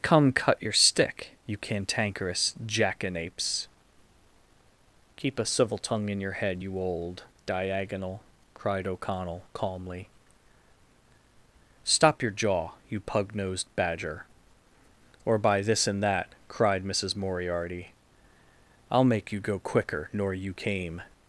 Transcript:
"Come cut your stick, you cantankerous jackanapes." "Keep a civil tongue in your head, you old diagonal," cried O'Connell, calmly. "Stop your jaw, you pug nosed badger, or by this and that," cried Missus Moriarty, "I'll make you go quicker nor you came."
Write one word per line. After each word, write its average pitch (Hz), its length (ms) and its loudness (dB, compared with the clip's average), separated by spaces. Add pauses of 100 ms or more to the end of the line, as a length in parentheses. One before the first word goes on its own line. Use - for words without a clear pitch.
"Come 151 300 6
cut - 300 2
your 107 120 -4
stick, - 640 2 (100)
you 104 120 -6
cantankerous 101 960 -2 (100)
jackanapes." 92 1000 -2 (1500)
"Keep - 240 -2
a 113 60 0
civil 123 320 2
tongue 107 320 -2
in 101 100 -2
your 98 120 -4
head, 92 280 -2
you 95 200 -6
old 90 460 -4 (220)
diagonal," 95 800 -4 (300)
cried 98 340 -2
O'Connell, 92 640 -6
calmly. 92 560 -6 (1800)
"Stop - 380 6
your 113 100 0
jaw, 95 440 0 (120)
you 104 140 -6
pug 101 340 0
nosed 95 400 -2
badger, 85 500 -2 (1000)
or 110 120 4
by 101 220 4
this 104 260 2
and 101 160 0
that," 98 320 0 (140)
cried 98 380 2
Missus 95 280 -2
Moriarty, 90 800 -4 (960)
"I'll 123 140 6
make 113 300 2
you 101 80 -4
go 98 180 -2
quicker - 540 -2
nor 98 200 0
you 95 200 -6
came." 90 480 -4 (260)